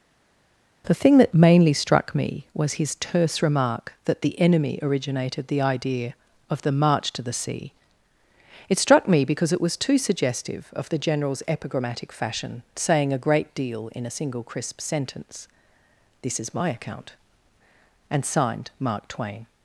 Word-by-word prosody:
The - - +4
thing 275 0 +7
that 245 - +7
mainly 165 -1 +8
struck - - +2
me - - -4
was 150 -2 -1
his 155 -5 -2
terse 170 -3 -1
remark 135 -7 0
that 165 - -2
the 145 +2 -2
enemy 170 -5 +3
originated 135 0 -3
the 145 -1 -1
idea 130 -1 -2 0.3
of 150 -4 -4
the 150 - 0
march 145 0 +2
to 130 - -7
the 120 - -6
sea. - - -6 1.0
It 190 - +2
struck 285 +3 +6
me 155 -7 +5
because 155 +4 -1
it 180 - +1
was 170 -1 0
too 275 0 +2
suggestive 170 - -3
of - - -8
the 165 - -2
General's 145 -3 -2
epigrammatic 135 -6 -5
fashion 120 - -6
saying 145 -5 +2
a 135 - -1
great 150 +3 +1
deal 115 -5 -6
in 125 -1 -8
a 120 - -9
single 125 -4 -6
crisp 125 0 -9
sentence. 150 -5 -7 0.7
(This - - -3
is - - -8
my - - -2
account, - - -11 0.9
and - - -2
signed - - -1
"Mark - - -5
Twain.") 110 +3 -9
145 Hz, 160 wpm, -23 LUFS, 130-165 Hz, 1.0 s, mainly